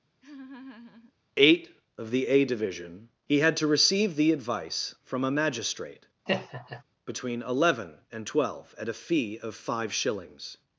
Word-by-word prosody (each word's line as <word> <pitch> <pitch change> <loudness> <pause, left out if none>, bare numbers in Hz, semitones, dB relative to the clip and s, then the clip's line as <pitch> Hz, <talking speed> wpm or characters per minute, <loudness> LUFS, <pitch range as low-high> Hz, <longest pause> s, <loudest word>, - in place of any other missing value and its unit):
Eight, 345 -4 +7 0.3
of 115 -1 -10
the 130 +1 0
A 140 +1 +5
division, 100 -5 -5 0.2
he 145 0 +3
had 160 +1 +4
to 155 -1 +1
receive 165 +5 +4
the 155 +2 +4
advice, 120 -8 -4
from 130 0 -5
a 130 - 0
magistrate, 145 -4 -3 1.0
between 120 -1 -6
eleven 125 - 0 0.2
and 110 -2 -11
twelve, - - -3
at 110 - -8
a - - -3
fee 110 -2 -3
of 110 -1 -9
five 110 0 -5
shillings. - - -4
125 Hz, 135 wpm, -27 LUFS, 110-155 Hz, 1.0 s, Eight